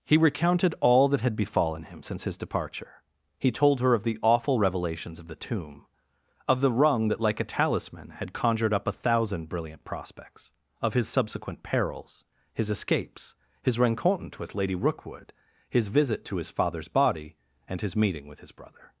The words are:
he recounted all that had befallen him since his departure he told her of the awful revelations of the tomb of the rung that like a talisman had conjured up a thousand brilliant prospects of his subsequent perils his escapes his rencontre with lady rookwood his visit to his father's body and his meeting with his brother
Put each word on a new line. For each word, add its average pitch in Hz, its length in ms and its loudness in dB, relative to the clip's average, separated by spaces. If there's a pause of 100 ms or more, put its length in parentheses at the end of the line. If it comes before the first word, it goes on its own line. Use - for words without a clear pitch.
he - 140 4
recounted 170 600 4
all 127 300 6
that 135 120 2
had 110 140 0
befallen 82 500 0
him - 180 -14
since 92 200 -8
his 92 140 -4
departure - 640 -8 (360)
he 131 120 2
told 143 280 2
her 127 140 4
of 107 100 0
the 113 180 -2
awful 120 380 2
revelations 87 600 -2
of 82 80 -14
the 82 80 -10
tomb 78 500 -6 (640)
of 127 140 2
the 135 100 4
rung 120 380 2
that 107 120 0
like 107 180 0
a 113 40 -2
talisman 104 760 -2
had - 160 -8
conjured 113 400 2
up 101 140 0
a 98 60 -2
thousand 107 540 -2
brilliant 80 380 -6
prospects - 680 -12 (300)
of 113 140 -2
his 120 120 2
subsequent - 540 -4
perils 82 640 -4 (260)
his 107 200 -2
escapes - 640 -4 (260)
his 117 160 0
rencontre 123 640 0
with 85 160 -8
lady 98 200 0
rookwood 90 580 -4 (360)
his 113 180 2
visit 120 380 0
to 98 120 -4
his 82 120 -4
father's 82 380 -2
body 87 480 0 (320)
and 92 140 -6
his 101 140 -4
meeting 90 300 0
with 73 140 -16
his - 120 -18
brother - 380 -20 (100)